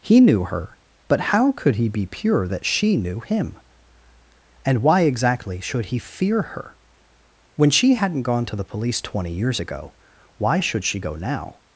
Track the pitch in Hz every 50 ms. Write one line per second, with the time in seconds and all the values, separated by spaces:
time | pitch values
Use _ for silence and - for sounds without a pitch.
0 | - - 214 254 254 208 120 98 87 - 87 87 82 - - _ _ _ _ _
1 | _ _ 143 - - - - 214 254 277 262 - - 143 113 101 117 110 101 107
2 | 98 90 - - - 214 220 123 92 87 92 - - - - - 208 214 208 123
3 | 90 87 90 113 - - 214 220 139 - - - _ _ _ _ _ _ _ _
4 | _ _ _ _ _ _ _ _ _ _ _ _ _ 139 131 113 113 147 170 190
5 | 175 151 127 110 127 123 123 120 - 101 92 92 - - - 123 107 - 123 120
6 | - - - - 185 196 220 226 165 - - - - - - _ _ _ _ _
7 | _ _ _ _ _ _ _ _ _ _ _ - 147 147 - - - 262 262 226
8 | 196 190 170 139 120 123 120 120 120 - - 101 95 _ - 107 113 123 117 -
9 | - - - 104 87 85 85 87 110 131 120 - 85 - 73 67 73 - _ _
10 | _ _ _ _ _ _ _ _ 101 110 143 185 180 - - 107 90 - - 98
11 | 101 78 78 80 87 120 143 101 - - - _ _ _ _